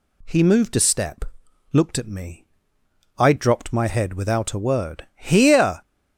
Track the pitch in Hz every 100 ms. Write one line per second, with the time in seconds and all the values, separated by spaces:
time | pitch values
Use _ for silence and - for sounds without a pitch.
0 | _ _ - 165 170 220 226 113 - -
1 | 95 - - - _ _ _ 143 160 -
2 | 107 98 90 85 _ _ _ _ _ _
3 | _ - 127 143 123 120 - 117 117 95
4 | 98 92 101 113 107 101 110 131 82 82
5 | - _ - 180 269 285 123 85 _ _
6 | _